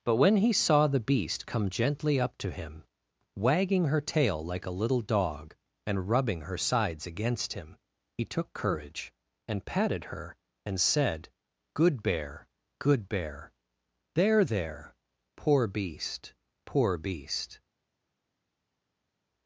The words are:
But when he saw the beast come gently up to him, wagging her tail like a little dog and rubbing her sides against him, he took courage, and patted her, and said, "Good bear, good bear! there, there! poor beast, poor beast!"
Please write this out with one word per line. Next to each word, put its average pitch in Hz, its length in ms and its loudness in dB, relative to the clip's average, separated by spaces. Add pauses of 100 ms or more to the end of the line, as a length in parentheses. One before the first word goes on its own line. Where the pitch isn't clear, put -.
But 117 120 2
when 180 220 6
he 214 140 4
saw 151 360 4
the 135 180 0
beast 107 400 0
come 104 240 0
gently 143 500 0
up 123 200 -2
to 98 120 -2
him, 80 320 -10 (520)
wagging 180 500 2
her 147 160 2
tail 101 420 0
like 90 220 -4
a 92 140 -4
little 120 220 2
dog 85 540 0 (300)
and 98 240 -2
rubbing 113 320 0
her 87 160 -6
sides 95 480 -2
against 104 480 -4
him, 80 240 -12 (400)
he 90 80 -2
took - 280 -6
courage, 76 600 -4 (340)
and 101 180 -4
patted 175 400 -2
her, 85 320 -12 (280)
and 95 140 -4
said, 95 480 0 (460)
"Good 156 260 2
bear, 80 460 -2 (320)
good 127 300 2
bear! 80 440 -6 (600)
there, 214 300 4
there! 85 520 -2 (400)
poor 139 320 2
beast, - 680 -6 (320)
poor 104 320 2
beast!" 80 640 -6 (1900)